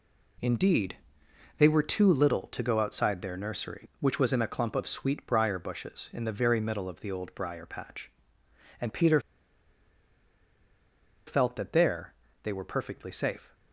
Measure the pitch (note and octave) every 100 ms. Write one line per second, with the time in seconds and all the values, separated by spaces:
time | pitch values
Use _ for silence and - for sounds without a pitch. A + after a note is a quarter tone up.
0 | _ _ _ - B2 A#2+ G3 D3+ G2 -
1 | - _ _ _ - - D#3 D3+ D3 -
2 | G3+ C#3 C#3+ G#2+ - - A#2+ A2 G#2+ -
3 | A2+ F#2+ G2 F#2 G#2 - - F2+ - _
4 | C#3 - B2 B2 A2+ - A#2 B2+ - -
5 | C3+ D3 - A2+ A2 F#2+ F2+ F2 - -
6 | - - A2+ G#2 A#2+ A#2 A2 G#2+ F#2 F2
7 | G2+ F#2 F2+ - F2+ E2+ E2+ - F#2 -
8 | - _ _ _ _ _ - - A#2 -
9 | E3 D3+ - _ _ _ _ _ _ _
10 | _ _ _ _ _ _ _ _ _ _
11 | _ _ - C#3+ B2 - G2+ D#3+ D#3+ E2+
12 | - _ _ _ G#2+ F#2+ F#2 C3+ - -
13 | F#2+ - B2+ F#2+ - _ _